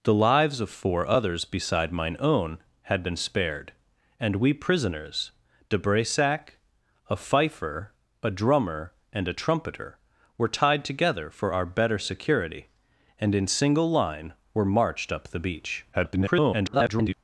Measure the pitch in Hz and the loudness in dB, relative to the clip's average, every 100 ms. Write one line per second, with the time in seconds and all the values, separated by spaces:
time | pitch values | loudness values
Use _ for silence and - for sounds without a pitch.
0 | - 104 110 139 156 131 104 - 98 87 | 4 4 6 4 2 0 -6 -2 0 0
1 | - 123 104 85 - 95 - 85 82 87 | 2 2 2 -4 -4 -6 -2 0 0 -2
2 | 80 - 147 135 82 80 _ _ - 98 | -4 -2 0 2 0 -8 _ _ -4 -2
3 | 90 87 - 104 85 73 - _ _ _ | -2 -4 -4 -2 -2 -4 -12 _ _ _
4 | _ _ 110 98 127 147 - 180 107 76 | _ _ -2 2 0 0 0 0 0 -4
5 | 76 - - _ _ _ _ 101 101 104 | -8 -8 -10 _ _ _ _ 0 2 2
6 | 113 - 143 151 - _ _ _ _ _ | 2 2 2 0 -8 _ _ _ _ _
7 | _ - - 135 156 - 80 73 104 _ | _ -6 2 2 2 -2 -8 -8 -12 _
8 | _ _ 113 95 113 147 95 78 80 _ | _ _ -6 0 4 4 2 -4 -10 _
9 | _ 107 90 87 - 165 - - - - | _ -4 -2 -2 -2 -2 -4 -10 -16 -16
10 | _ _ _ - 113 - 143 147 - 139 | _ _ _ -4 -2 2 2 2 -4 -2
11 | 170 101 76 - 101 92 87 101 113 104 | -2 -2 -8 -4 -2 0 -2 0 0 0
12 | - - - 139 82 73 - _ _ _ | -4 -6 0 0 0 -10 -16 _ _ _
13 | _ _ 107 101 95 - 143 147 165 156 | _ _ 0 2 0 2 2 2 2 0
14 | 87 76 80 - _ 110 98 104 104 78 | 0 -4 -14 -18 _ 0 2 2 2 -2
15 | - 78 - 87 90 78 - - - - | -6 -8 -6 -6 -4 -6 -8 -12 -4 -2
16 | 87 92 95 175 143 101 98 - 117 110 | 0 0 2 2 2 2 0 2 2 2
17 | 110 - | 0 -2